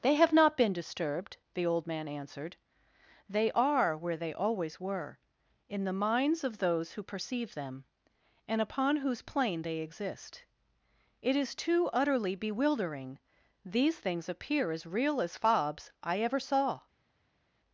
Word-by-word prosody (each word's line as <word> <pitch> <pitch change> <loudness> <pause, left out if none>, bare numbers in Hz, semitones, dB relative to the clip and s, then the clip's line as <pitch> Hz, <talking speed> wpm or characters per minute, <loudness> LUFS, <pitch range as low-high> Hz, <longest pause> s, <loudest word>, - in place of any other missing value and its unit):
"They 275 +4 +5
have 325 +1 +6
not 310 -1 +8
been 235 -6 +5
disturbed," 170 0 -4 0.2
the 175 -1 -1
old 170 -1 +1
man 160 -2 -4
answered. 145 +3 -8 0.7
"They 215 +3 +2
are 250 - +4
where 170 +1 -3
they 165 -1 -4
always 185 -6 -2
were, 190 0 -5 0.5
in 200 -1 -3
the 190 -1 -1
minds 245 - +2
of 250 -5 -2
those 170 -3 0
who 210 - -7
perceive 215 +5 -5
them, 135 -2 -8 0.6
and 225 +1 +1
upon 270 +6 +1
whose 270 -5 -2
plane 235 - -1
they 165 0 -4
exist." 165 +5 -8 0.8
"It 260 +3 +2
is 280 -3 0
too 345 +1 +2
utterly 250 -7 +2
bewildering. 195 - -1 0.4
These 260 - +2
things 175 -4 -3
appear 225 - -1
as 160 +1 -6
real 255 - +1
as 170 - -3
fobs 185 -10 +2
I 175 +3 -1
ever 235 +5 +1
saw." 270 +1 +1
200 Hz, 150 wpm, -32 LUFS, 165-265 Hz, 0.8 s, not